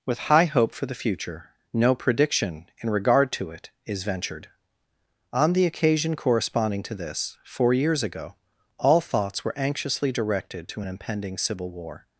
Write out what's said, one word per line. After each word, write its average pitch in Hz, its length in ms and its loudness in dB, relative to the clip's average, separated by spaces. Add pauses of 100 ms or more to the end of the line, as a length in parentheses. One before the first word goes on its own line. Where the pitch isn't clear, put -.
With 120 160 -2
high 160 260 6
hope 131 280 2
for - 140 -4
the 123 80 -8
future, 87 560 -4 (200)
no 117 220 4
prediction 113 720 0 (160)
in 117 80 -2
regard 123 440 4
to 82 180 -6
it - 180 -16 (160)
is 98 180 -4
ventured. 90 460 -6 (840)
On 147 200 4
the 185 140 4
occasion 160 500 2
corresponding 110 680 0
to - 100 -8
this, 85 500 -8
four 123 300 0
years 143 280 0
ago, 82 340 -8 (420)
all 156 240 4
thoughts 101 420 -4
were - 140 -4
anxiously 139 520 -2
directed 104 600 -4
to - 140 -8
an 101 60 -6
impending 95 520 -6
civil 92 320 -4
war. 82 380 -12 (120)